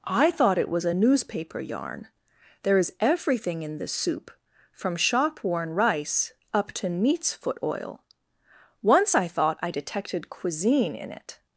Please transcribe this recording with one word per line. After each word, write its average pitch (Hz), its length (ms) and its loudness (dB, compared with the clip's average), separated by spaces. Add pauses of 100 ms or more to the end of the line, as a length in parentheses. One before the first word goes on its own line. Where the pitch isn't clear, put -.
I 233 280 2
thought 202 260 2
it 165 120 0
was 170 160 -2
a 170 80 0
newspaper 202 680 0
yarn. 71 480 -8 (560)
There 196 140 4
is 180 220 2
everything 226 640 0
in 151 140 -6
this - 140 -8
soup, - 400 -4 (400)
from 175 240 -4
shop 277 480 0
worn 170 280 -2
rice 165 600 0 (200)
up 202 200 0
to - 160 -4
neat's 220 440 0
foot - 280 -4
oil. - 400 -6 (800)
Once 339 340 6
I 190 120 4
thought 156 340 0
I 175 100 -2
detected 175 600 -6
cuisine 180 640 0
in - 160 -10
it. - 300 -16 (160)